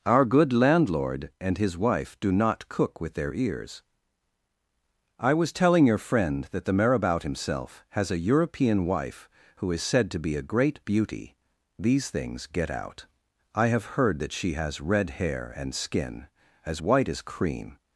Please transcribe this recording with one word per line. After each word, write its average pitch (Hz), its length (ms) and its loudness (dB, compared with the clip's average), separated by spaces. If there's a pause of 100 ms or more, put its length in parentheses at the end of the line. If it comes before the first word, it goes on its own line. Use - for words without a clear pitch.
Our 127 220 4
good 135 260 4
landlord 95 760 2 (100)
and 92 200 -2
his 95 180 -2
wife 90 420 -2
do 101 120 0
not 110 380 0
cook - 300 -2
with 80 140 -6
their 73 220 -4
ears. 87 480 -6 (1400)
I 135 160 4
was 160 180 0
telling 175 320 6
your 110 140 4
friend 76 500 0
that 92 160 -6
the 98 80 0
marabout 98 500 2
himself 69 680 -6
has 101 200 -2
a 90 100 -2
European 110 680 2
wife 73 420 -6 (280)
who 92 160 -2
is 82 100 -4
said 117 300 2
to 92 60 -4
be 76 180 -2
a 71 60 -4
great 120 420 0
beauty. 104 500 -2 (420)
These 127 340 0
things 62 360 -6
get 80 240 -4
out. 50 360 -10 (480)
I 113 120 2
have 117 300 -2
heard 98 240 2
that 73 100 -6
she 90 220 -4
has 76 280 -4
red 95 300 0
hair 65 460 -4
and 67 180 -8
skin 64 520 -6 (380)
as 80 160 -6
white 107 300 2
as 73 140 -6
cream. 64 560 -6 (160)